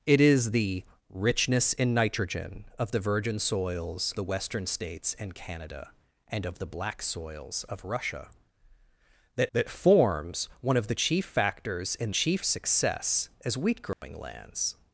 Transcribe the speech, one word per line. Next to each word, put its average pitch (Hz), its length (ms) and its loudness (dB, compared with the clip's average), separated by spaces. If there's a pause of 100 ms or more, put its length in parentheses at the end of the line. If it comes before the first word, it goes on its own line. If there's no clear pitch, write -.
It 143 120 8
is 139 300 8
the 101 340 0 (280)
richness 120 600 2
in 123 200 2
nitrogen 98 720 0 (140)
of 120 100 0
the 117 100 0
virgin 104 380 0
soils 87 800 -2
the 101 80 -2
Western 95 420 -4
States - 540 -6
and 95 140 -8
Canada, 78 580 -10 (400)
and 101 140 -4
of 87 120 -6
the 95 80 -6
black 87 360 -8
soils 78 640 -8
of - 200 -8
Russia, 95 460 -6 (1040)
that 123 160 0
that 117 160 0
forms 98 800 4 (120)
one 127 160 2
of 110 100 0
the 113 80 -2
chief 180 300 0
factors 101 720 -2
in 110 160 -4
chief 170 320 0
success - 840 -2 (160)
as 113 120 0
wheat 196 260 -2
growing - 340 -8
lands. - 600 -8 (160)